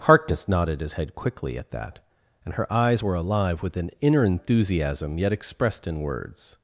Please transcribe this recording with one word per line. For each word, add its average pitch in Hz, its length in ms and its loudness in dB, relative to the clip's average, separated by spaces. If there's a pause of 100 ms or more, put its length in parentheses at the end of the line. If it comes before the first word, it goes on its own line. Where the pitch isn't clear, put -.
Harkness - 460 4
nodded 82 340 2
his 76 120 -6
head 78 200 -6
quickly 65 460 -6
at - 100 -12
that, 55 300 -10 (440)
and 90 120 -10
her - 180 -4
eyes 120 300 2
were 98 120 0
alive 90 480 0
with 92 140 -4
an 87 140 -4 (100)
inner 147 240 4
enthusiasm 87 920 0
yet 98 140 0
expressed - 540 -4
in 80 140 -4
words. 64 640 -8